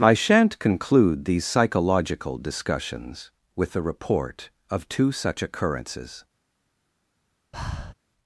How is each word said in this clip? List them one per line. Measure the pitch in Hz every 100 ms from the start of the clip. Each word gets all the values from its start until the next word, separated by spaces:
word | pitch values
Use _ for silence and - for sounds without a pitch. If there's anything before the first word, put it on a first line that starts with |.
I | 113
shan't | 113 - 214 220 -
conclude | 113 95 - 139 98 73
these | 71 87
psychological | - 127 117 95 87 95 82 82 76 64
discussions | 71 - - 71 - 60 60 - - _ _
with | - 90
the | 98
report | 82 - - 95 64 - - _ _
of | 98 -
two | - 135
such | 135 98 -
occurrences. | 82 - 85 67 58 - 62 - _ _ _ _ _ _ _ _ _ _ _ _ _ - - - - - _ _